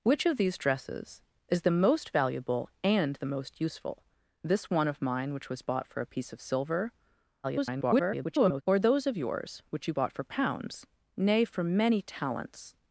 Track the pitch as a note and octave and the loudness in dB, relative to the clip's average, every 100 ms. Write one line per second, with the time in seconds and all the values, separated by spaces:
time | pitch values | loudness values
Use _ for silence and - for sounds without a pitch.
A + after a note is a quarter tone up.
0 | A3+ D4+ F4 C#4 F#3+ - C#3 C3 - - | 4 4 2 2 0 2 0 0 -4 -8
1 | - - _ _ _ F3 F3 E3+ G3 D#4 | -10 -16 _ _ _ 0 2 4 4 4
2 | - D3+ C3 C3 B2+ B2 - _ F#3+ G#3+ | 0 0 0 -2 -2 -2 -2 _ 0 2
3 | C#3+ C#3+ C#3+ C#3 C3+ - D#3+ - - - | 0 -2 -4 -4 -6 -4 -6 -4 -8 -8
4 | _ _ _ _ D#3+ G3+ - E3+ D3+ C#3+ | _ _ _ _ -2 -2 2 0 0 0
5 | C3+ B2+ C3+ C#3 - B2+ - C3 - - | -2 -2 -4 -6 -8 -8 -4 -4 -4 -8
6 | A#2+ - - - - C3 C#3+ E3+ A3+ _ | -6 -6 -8 -12 -4 -4 -2 -4 -4 _
7 | _ _ _ _ E3+ C#3+ C#4 C3 B2+ C4 | _ _ _ _ -4 -2 -2 -2 2 2
8 | - - - D4+ G3 C#3 - G3 A3 C#4 | 2 -4 -4 2 2 2 2 4 4 2
9 | C4+ G#3+ A#2 - - - _ D3+ - D3+ | 0 -2 -2 -4 -8 -14 _ -6 -4 0
10 | C3 - C#3+ - B3 - - - - _ | -2 -2 -6 -2 -2 -2 -8 -12 -20 _
11 | _ - G3 G#3+ A#3 - E3+ F#3+ A3+ A3 | _ -2 2 4 2 0 0 2 4 2
12 | - - C#3 A#2+ - - - _ _ | -2 -6 -4 -4 -8 -14 -20 _ _